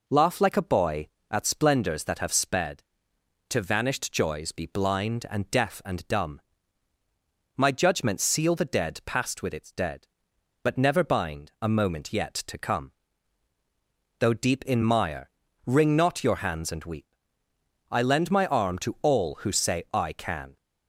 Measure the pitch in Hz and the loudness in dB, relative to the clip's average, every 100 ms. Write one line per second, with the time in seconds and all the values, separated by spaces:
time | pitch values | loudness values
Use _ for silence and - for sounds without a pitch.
0 | _ 143 165 - 196 - - 113 87 76 | _ 4 4 4 2 2 2 2 2 -2
1 | 76 _ _ 104 - - 151 135 92 78 | -8 _ _ -4 -2 2 4 4 2 -2
2 | - 87 87 - - 95 80 73 _ _ | -4 -4 0 -2 0 -2 -2 -8 _ _
3 | _ _ _ _ _ 123 92 107 123 135 | _ _ _ _ _ -4 0 0 0 -2
4 | - - 87 76 82 - 80 101 98 95 | -4 0 0 -2 -8 -8 -6 0 2 2
5 | 107 117 - 107 95 127 110 - 98 90 | 0 -4 -4 -6 0 0 0 -6 -8 -8
6 | - 107 82 71 _ _ _ _ _ _ | -2 -2 -2 -8 _ _ _ _ _ _
7 | _ _ _ _ _ - 139 131 175 190 | _ _ _ _ _ 0 0 4 2 2
8 | 117 95 - - 160 170 175 104 80 73 | -2 0 0 0 0 0 0 0 -2 -6
9 | - 127 120 - 92 76 - - 87 69 | -4 -4 -4 -6 -6 -8 -12 -4 -4 -4
10 | _ _ _ _ _ _ 123 131 135 151 | _ _ _ _ _ _ -4 2 2 2
11 | 151 123 82 73 76 _ 110 110 101 78 | 0 0 -2 -8 -16 _ 0 2 2 -2
12 | 69 104 85 - - - - 95 67 _ | -4 -4 -4 -8 -12 -10 -4 -4 -4 _
13 | _ _ _ _ _ _ _ _ _ _ | _ _ _ _ _ _ _ _ _ _
14 | _ _ 117 113 127 131 - 120 110 113 | _ _ 0 2 0 0 0 0 4 2
15 | 90 69 65 _ _ _ - 135 156 151 | 2 -4 -14 _ _ _ 0 4 4 4
16 | 175 - 123 95 98 80 80 82 82 78 | 2 2 0 0 -2 -4 -6 -8 -8 -12
17 | _ _ _ _ _ _ _ _ _ 117 | _ _ _ _ _ _ _ _ _ 0
18 | 127 143 170 196 190 131 95 87 - - | 2 2 2 2 2 2 0 -2 -6 0
19 | 151 127 82 - 104 - - 87 - 101 | 2 2 0 -2 -2 0 0 -2 -2 -2
20 | 82 - - 80 67 69 _ _ | -2 -6 -6 -6 -8 -18 _ _